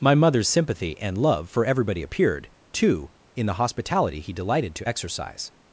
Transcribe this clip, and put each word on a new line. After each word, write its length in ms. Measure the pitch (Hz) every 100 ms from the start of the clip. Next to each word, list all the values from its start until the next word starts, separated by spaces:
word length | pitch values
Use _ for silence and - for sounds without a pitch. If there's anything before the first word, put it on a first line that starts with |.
My 120 | 135
mother's 320 | 143 165 127 101
sympathy 500 | 170 156 110 85 76
and 180 | 101
love 320 | 92 151 87 85
for 160 | -
everybody 380 | 113 127 107 87
appeared, 480 | 73 - 156 73 - _ _
too, 380 | - 220 87 71 _ _
in 100 | -
the 80 | 104
hospitality 680 | 90 120 - - 185 117 76
he 140 | 78
delighted 400 | 90 92 143 104 78
to 120 | 117
exercise. 640 | 120 87 - 64 - - _ _